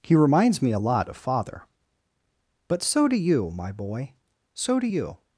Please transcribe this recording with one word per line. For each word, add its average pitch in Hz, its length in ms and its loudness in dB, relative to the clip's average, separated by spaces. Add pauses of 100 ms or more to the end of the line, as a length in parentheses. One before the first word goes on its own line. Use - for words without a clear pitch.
He 170 120 4
reminds 160 460 4
me 127 100 2
a 104 80 -2
lot 110 300 -2
of - 80 -16
father. - 460 -6 (1040)
But - 160 -4
so 294 240 2
do 254 80 2
you, 160 360 0
my 87 200 -8
boy, 107 420 -8 (400)
so 254 260 -2
do 247 80 -2
you." 139 340 -4 (200)